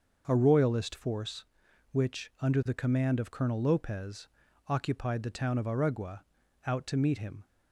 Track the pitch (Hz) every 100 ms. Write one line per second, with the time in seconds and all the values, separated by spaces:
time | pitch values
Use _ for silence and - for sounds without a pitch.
0 | _ _ - 127 131 151 127 117 - -
1 | 127 107 107 - - _ _ _ _ 135
2 | 127 - - _ 135 135 127 123 123 127
3 | 131 127 117 - 127 113 127 165 - 98
4 | 98 101 - _ _ _ - 139 - 127
5 | 123 117 113 - 127 123 113 117 151 113
6 | 95 98 _ _ _ _ - 127 - 135
7 | 147 117 104 101 - _ _